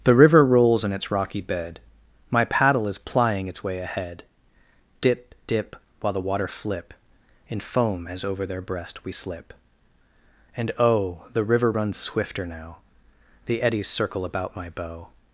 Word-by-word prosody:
The 125 - +7
river 155 +3 +11
rolls 120 -3 +5
in 100 - -1
its 100 +1 -5
rocky 100 0 -2
bed; 85 -2 -6 0.5
My 120 - +5
paddle 135 -4 +4
is 100 -1 -4
plying 110 -7 0
its 90 -1 -11
way 95 -2 -5
ahead; 90 -1 -7 0.8
Dip, 125 -1 +1
dip, 110 -2 -3 0.2
While 105 -2 -2
the 95 - -2
water 95 0 -2
flip - - -8 0.5
In - - -6
foam 100 -9 -1
as 90 +1 -7
over 100 0 -3
their 95 -1 -7
breast 90 -2 -8
we - - -8
slip. - - -7 1.0
And 115 -1 -3
oh, 105 -8 +2
the 115 - +1
river 120 +1 +3
runs 105 -3 -2
swifter 95 - -1
now; 80 -1 -13 0.7
The 115 -1 -2
eddies 115 -5 +1
circle 95 - 0
about 90 +1 -6
my 90 -1 -9
bow. 85 0 -11
100 Hz, 160 wpm, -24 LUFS, 90-115 Hz, 1.0 s, river